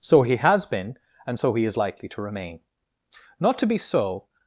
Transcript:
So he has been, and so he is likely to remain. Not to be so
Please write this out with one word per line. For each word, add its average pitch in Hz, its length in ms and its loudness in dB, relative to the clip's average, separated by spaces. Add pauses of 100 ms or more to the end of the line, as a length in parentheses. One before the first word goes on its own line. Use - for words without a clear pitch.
So 147 220 6
he 120 140 2
has 185 280 2
been, 104 320 -6 (280)
and 123 140 -6
so 127 160 0
he 113 120 2
is 110 120 -2
likely 101 340 -4
to - 120 -10
remain. 95 400 -10 (800)
Not 247 160 2
to - 80 0
be 220 140 0
so 98 480 -2 (200)